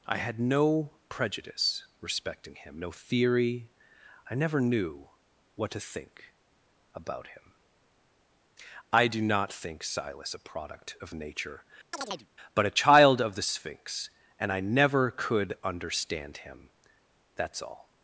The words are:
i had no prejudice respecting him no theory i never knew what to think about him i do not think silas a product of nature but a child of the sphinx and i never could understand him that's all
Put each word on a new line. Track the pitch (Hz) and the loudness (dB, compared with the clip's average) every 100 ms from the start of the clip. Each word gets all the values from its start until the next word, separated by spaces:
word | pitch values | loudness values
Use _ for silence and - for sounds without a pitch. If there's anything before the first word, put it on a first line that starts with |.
i | - 98 | -4 -4
had | 104 113 | -4 -2
no | 123 139 151 156 147 _ _ | 0 4 4 2 -2 _ _
prejudice | - 117 - - - - - - _ | -4 -4 -4 -12 -4 -4 -4 -12 _
respecting | - - - 78 - | -8 -6 -6 -10 -16
him | 71 73 73 | -18 -16 -10
no | 87 | -10
theory | - - 123 123 123 120 123 113 _ _ - - - - | -10 -2 2 4 4 0 -2 -10 _ _ -20 -20 -20 -8
i | |
never | 123 160 151 | -4 0 2
knew | 123 120 87 71 69 _ _ _ _ | 2 2 -2 -6 -18 _ _ _ _
what | - 107 | -6 -6
to | 107 | -6
think | - - 65 - - _ _ _ _ _ _ | -10 -12 -12 -20 -20 _ _ _ _ _ _
about | 87 82 64 - | -12 -10 -10 -12
him | - _ _ _ _ _ _ _ _ _ _ _ - - - - | -20 _ _ _ _ _ _ _ _ _ _ _ -20 -20 -20 2
i | 113 120 | 4 4
do | 110 | 2
not | 110 101 98 | 2 2 0
think | - 90 78 | -6 -10 -10
silas | - - 71 69 - | -8 -6 -8 -10 -12
a | 73 | -12
product | - 82 76 71 - - | -10 -12 -10 -14 -16 -16
of | 87 | -12
nature | 80 76 76 76 73 _ - - - 247 185 - - - | -10 -10 -10 -10 -14 _ -20 -16 -12 -8 -10 -12 -20 -2
but | - | 0
a | 202 - | 2 2
child | 147 147 143 123 | 8 10 10 8
of | 113 | 0
the | 101 | -2
sphinx | - - - 71 - - - _ _ _ | -4 -6 -8 -12 -12 -12 -12 _ _ _
and | 104 | -2
i | 95 | 0
never | 98 123 143 139 127 | 2 4 4 4 0
could | - - 110 95 - | -2 0 0 0 -4
understand | 95 90 85 - - 80 73 73 | -6 -6 -6 -6 -4 -6 -8 -14
him | 71 64 62 _ _ _ _ _ _ | -18 -20 -20 _ _ _ _ _ _
that's | - 82 - | -6 -6 -6
all | - - - _ | -12 -14 -20 _